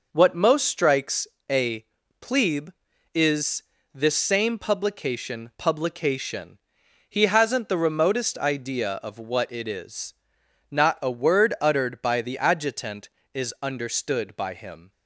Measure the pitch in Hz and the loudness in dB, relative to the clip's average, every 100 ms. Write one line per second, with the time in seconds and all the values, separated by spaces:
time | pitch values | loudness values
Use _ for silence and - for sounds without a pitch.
0 | _ 147 180 170 208 285 - - 165 139 | _ 4 4 6 4 4 2 2 4 4
1 | 135 - - _ - 135 120 113 _ _ | 0 -8 -8 _ -2 0 0 -4 _ _
2 | _ _ - 269 208 147 156 _ _ _ | _ _ -2 0 2 0 -6 _ _ _
3 | _ 165 160 151 143 - _ _ _ 135 | _ 2 2 2 -2 -6 _ _ _ 0
4 | 151 - - 196 220 226 - 190 202 202 | 0 2 0 0 0 -2 -2 -2 -2 -4
5 | 139 120 - 117 117 - 170 156 165 - | -6 -4 -6 -10 -10 -2 -2 0 -4 -2
6 | 156 131 - 104 85 92 _ _ _ _ | -2 -2 -6 -8 -10 -20 _ _ _ _
7 | _ 208 208 214 220 247 214 180 165 156 | _ 0 4 4 4 0 -2 0 0 4
8 | 170 220 226 - 143 143 127 127 104 98 | 2 2 -2 -2 -2 -2 -4 -2 -2 -4
9 | 113 110 113 123 117 120 113 98 90 - | -8 -12 -4 -2 -2 -4 -6 -6 -8 -12
10 | - _ _ _ _ _ _ 143 151 - | -14 _ _ _ _ _ _ 2 2 2
11 | 131 123 143 190 214 - 151 143 123 123 | -4 0 2 4 2 2 2 2 -2 -2
12 | 120 120 117 127 147 165 147 - 113 104 | -2 -2 -2 0 0 0 -2 -6 -10 -10
13 | - _ _ 131 123 - 139 131 117 - | -16 _ _ -6 -6 -6 -8 -6 -4 -6
14 | - 131 98 - 95 90 104 82 87 _ | -2 -2 -2 -6 -8 -8 -14 -16 -20 _